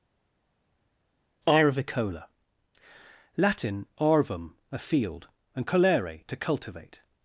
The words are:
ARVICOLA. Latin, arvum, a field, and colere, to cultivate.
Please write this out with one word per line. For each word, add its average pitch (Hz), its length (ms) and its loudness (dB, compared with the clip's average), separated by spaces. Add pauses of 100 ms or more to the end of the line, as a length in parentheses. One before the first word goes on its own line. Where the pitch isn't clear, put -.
(1400)
ARVICOLA. 135 840 2 (1080)
Latin, 123 480 -2 (140)
arvum, 139 560 0 (160)
a 120 80 -10
field, 98 480 -4 (280)
and 127 120 -6
colere, 147 600 0
to 127 100 -12
cultivate. - 640 -8 (240)